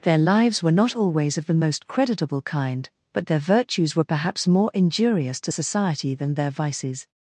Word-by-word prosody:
Their 165 -2 +4
lives 210 +6 +3
were 165 - +3
not 215 +9 +3
always 160 -9 0
of 165 - -4
the 170 - -1
most 160 -3 0
creditable 210 - -1
kind, 130 -2 -4 0.2
but 175 - -3
their 160 - +1
virtues 185 - +1
were 165 - +3
perhaps 165 +4 -2
more 190 +5 +4
injurious 180 - +1
to - - -4
society 160 -3 -2
than 145 +2 -4
their 145 -1 -2
vices. 135 -2 -5
160 Hz, 180 wpm, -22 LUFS, 145-195 Hz, 0.2 s, Their